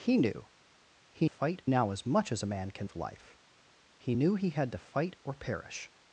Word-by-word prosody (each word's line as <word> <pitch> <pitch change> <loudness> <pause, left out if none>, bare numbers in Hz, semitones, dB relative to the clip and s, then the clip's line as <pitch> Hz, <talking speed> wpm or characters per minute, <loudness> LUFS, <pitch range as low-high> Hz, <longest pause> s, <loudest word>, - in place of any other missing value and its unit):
He 250 +1 +6
knew - - +2 0.6
he 160 - +3
fight 170 +3 0
now 125 -5 +5
as 100 -1 -5
much 170 - +4
as 115 - 0
a 105 - -2
man 95 -1 -3
can 100 0 -7
of 100 - -8
life. - - -9 0.6
He 125 - -1
knew 150 - +5
he 195 -3 +2
had 145 -6 0
to - - -5
fight 165 +5 -2
or 135 - -5
perish. 140 - -6
135 Hz, 205 wpm, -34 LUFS, 105-170 Hz, 0.6 s, He